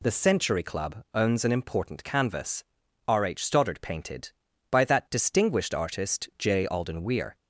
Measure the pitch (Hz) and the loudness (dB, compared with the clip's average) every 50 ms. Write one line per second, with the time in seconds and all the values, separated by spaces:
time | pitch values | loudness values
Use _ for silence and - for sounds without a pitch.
0 | - 117 110 - - - 196 185 - - 107 90 82 - - 80 76 76 - 110 | 0 0 -2 2 2 4 4 4 2 0 0 -2 -2 -4 -6 -4 -6 -6 -8 -12
1 | - _ - 110 110 113 117 113 - 120 120 127 123 - - 101 85 - 78 - | -16 _ 0 2 4 4 2 2 2 2 0 0 -2 -2 -2 -2 -2 -2 -8 -14
2 | - - - 143 131 113 90 71 69 - - - _ _ _ _ _ _ _ _ | -10 -2 0 0 0 0 -2 -4 -6 -6 -8 -10 _ _ _ _ _ _ _ _
3 | _ - 113 104 104 92 82 - - - - 147 139 - - - - - 85 80 | _ 2 2 2 2 0 -2 -4 -4 2 2 2 2 2 -2 -8 -6 -6 -6 -6
4 | - - 65 64 - - _ _ _ _ _ _ _ _ - 127 131 - 139 127 | -6 -8 -10 -10 -12 -16 _ _ _ _ _ _ _ _ 4 4 4 4 2 0
5 | _ _ - 123 - - - 190 208 226 147 98 - - - 73 82 82 - - | _ _ -4 -2 -2 2 2 2 2 4 2 0 0 0 -4 -4 -4 -4 -4 -6
6 | 98 98 - - - - _ - - 107 98 95 95 - - 90 85 82 82 82 | -4 -4 -4 -6 -6 -12 _ -4 0 2 2 2 2 0 -2 -4 -4 -4 -6 -6
7 | 85 110 127 107 76 - - _ _ | -2 -2 -2 -2 -2 -4 -10 _ _